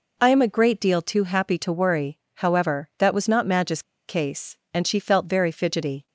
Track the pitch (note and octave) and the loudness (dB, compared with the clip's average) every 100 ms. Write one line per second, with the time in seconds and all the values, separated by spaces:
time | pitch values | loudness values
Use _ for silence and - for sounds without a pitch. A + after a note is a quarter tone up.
0 | _ _ B3 C4+ A#3 A3 F#3+ - G3 F3 | _ _ 4 4 2 2 2 2 2 0
1 | - G#3 F#3 F#3+ F#3+ F3+ - E3 F#3 D#3+ | 0 -2 0 -2 -2 -2 -2 0 0 0
2 | C#3+ - _ - F3+ F3 E3+ C#3+ D3 _ | -4 -10 _ -4 0 0 0 -4 -8 _
3 | G3 G3 G#3 A3+ F#3+ F#3 F3 D#3+ - _ | 0 0 0 0 0 -2 -2 -6 -8 _
4 | - F3 C#3+ D3 - - _ F3 F3 G#3 | -8 -4 -4 -8 -16 -20 _ -4 -2 -4
5 | - F#3+ E3+ F#3+ F3 - F3 E3+ D3 C#3 | 2 0 2 -2 -2 -2 -4 -2 -4 -8
6 | _ | _